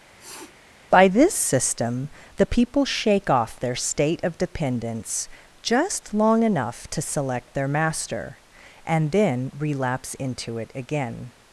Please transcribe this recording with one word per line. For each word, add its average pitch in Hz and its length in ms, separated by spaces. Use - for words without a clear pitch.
By 190 160
this 247 260
system 127 760
the 196 100
people 247 380
shake 202 460
off 120 280
their 123 180
state - 480
of 170 140
dependence 117 920
just 277 520
long 220 300
enough 151 480
to - 120
select 131 520
their 139 140
master, 151 720
and 156 240
then 143 440
relapse 135 600
into 123 420
it 110 160
again. 123 600